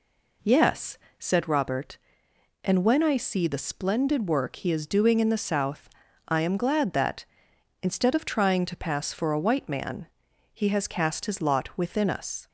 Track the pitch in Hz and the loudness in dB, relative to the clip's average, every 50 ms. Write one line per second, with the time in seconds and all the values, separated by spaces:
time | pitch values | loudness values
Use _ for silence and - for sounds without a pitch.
0 | _ _ _ _ _ _ _ _ _ 202 240 320 269 - - - - - - _ | _ _ _ _ _ _ _ _ _ 4 6 6 6 4 2 -2 -12 -14 -14 _
1 | - - _ _ - - 185 175 160 165 151 143 135 - 131 131 147 _ - _ | -20 -20 _ _ -2 0 0 0 2 2 0 0 0 0 -2 -4 -4 _ -16 _
2 | _ _ _ _ _ _ _ _ _ _ _ _ - - 190 185 180 214 247 294 | _ _ _ _ _ _ _ _ _ _ _ _ 0 2 2 4 4 4 4 4
3 | 320 311 285 247 - - - 190 170 156 143 131 - - - _ 190 185 208 240 | 4 2 2 0 -2 -2 -2 0 0 0 -2 -4 -6 -8 -8 _ -2 -2 0 0
4 | 269 262 302 269 214 170 160 139 127 120 - - - 180 165 156 151 - - 202 | 0 0 0 0 0 0 0 0 0 -2 -8 -4 -2 -2 -2 -2 -2 0 0 4
5 | 214 226 226 226 226 220 220 220 - - 170 147 135 135 151 - _ - - _ | 4 4 4 4 2 2 0 -2 -2 -2 -2 0 0 -2 -4 -8 _ -20 -20 _
6 | _ _ _ _ _ - 160 160 160 170 190 196 240 262 294 311 285 190 - 143 | _ _ _ _ _ -2 0 2 2 2 0 0 0 0 2 0 0 0 0 0
7 | 131 123 - - - _ _ _ _ _ _ _ _ _ _ _ - 185 - - | 0 0 -2 -6 -16 _ _ _ _ _ _ _ _ _ _ _ -4 -4 -2 2
8 | - 247 269 320 - - - 226 202 190 190 185 180 - 180 - - 170 147 143 | 0 2 2 0 -4 -2 -2 0 2 2 2 2 0 -2 -6 -8 -4 -4 -4 -2
9 | 143 - - - 165 156 151 151 160 208 254 285 - - 147 135 131 - - - | -4 -6 -6 -4 -2 0 0 0 2 0 0 0 -2 -4 -6 -4 -4 -6 -8 -10
10 | 175 - _ _ _ _ _ _ _ _ _ - 214 202 202 202 196 - - 185 | -12 -16 _ _ _ _ _ _ _ _ _ -2 0 0 0 0 -2 -4 -4 -2
11 | 160 156 - - - - 196 - 160 147 139 131 - - - - 175 170 - 208 | -2 -2 -2 -4 -6 -6 -6 -2 0 0 0 0 -2 -4 -4 -4 -4 -2 0 0
12 | 208 185 123 - - - - - - _ | 0 0 -2 -4 -8 -10 -12 -12 -12 _